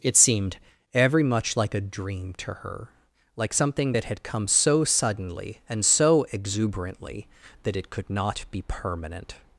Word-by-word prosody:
It 130 - +3
seemed 100 -8 +7 0.4
every 130 +6 +4
much 115 -5 -1
like 110 -2 -1
a 105 - -3
dream 95 -2 -9
to - - -8
her - - -13 0.5
like - - -5
something 140 -2 0
that 115 -2 -1
had 105 - -9
come 105 -4 -6
so 150 +10 +5
suddenly 105 - -1
and 110 -4 -2
so 155 +2 +6
exuberantly 100 -2 -6 0.4
that 105 - -4
it 95 0 -7
could - - -10
not 100 +1 -4
be 95 -3 -8
permanent. 85 -4 -10
105 Hz, 155 wpm, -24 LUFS, 95-125 Hz, 0.5 s, seemed